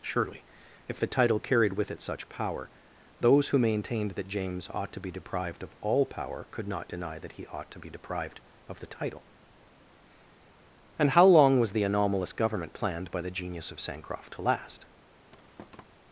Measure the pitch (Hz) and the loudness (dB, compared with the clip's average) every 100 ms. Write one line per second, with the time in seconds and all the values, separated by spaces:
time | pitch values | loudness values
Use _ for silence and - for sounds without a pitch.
0 | - 120 110 - - - - - - 113 | -2 -2 -2 -6 -20 -20 -20 -18 -10 -4
1 | 113 - 120 107 - 123 107 98 101 - | -2 2 4 2 2 4 4 2 -2 -4
2 | - 78 - - 104 78 65 - - - | -6 -6 -8 -6 -4 -4 -8 -16 -20 -20
3 | - - 117 143 143 135 117 107 101 117 | -20 0 4 6 4 2 4 2 -2 -2
4 | 104 87 95 98 95 92 - 104 98 - | -2 -4 -6 -4 -4 -6 -6 -6 -6 -6
5 | 92 87 - 92 90 85 90 - 104 127 | -8 -10 -6 -4 -4 -8 -14 -6 0 2
6 | 135 - 67 69 - - 101 90 - 90 | 2 -2 -6 -8 -8 -8 -6 -6 -6 -8
7 | 85 80 85 - 87 78 - 90 82 78 | -6 -8 -10 -12 -10 -10 -10 -14 -14 -14
8 | - 90 80 - - - - 95 - - | -6 -6 -6 -10 -20 -20 -14 -12 -12 -6
9 | 147 - - - - - - - - - | -6 -8 -18 -20 -20 -20 -20 -20 -20 -20
10 | - - - - - - - - - - | -20 -20 -20 -20 -20 -20 -20 -20 -18 0
11 | 147 170 190 165 139 131 117 104 101 101 | 4 8 10 10 8 6 4 2 2 4
12 | 101 98 90 - 113 104 82 - 104 85 | 4 2 -2 0 0 0 -4 -2 -2 -2
13 | 92 90 87 90 90 87 - 85 - 73 | -4 -4 -4 -6 -6 -6 -6 -6 -8 -8
14 | - - - - 101 127 - - - - | -8 -10 -10 -4 -2 -2 -4 -16 -16 -20
15 | - - - - - - - - - - | -20 -20 -20 -20 -20 -20 -20 -20 -20 -20
16 | - | -20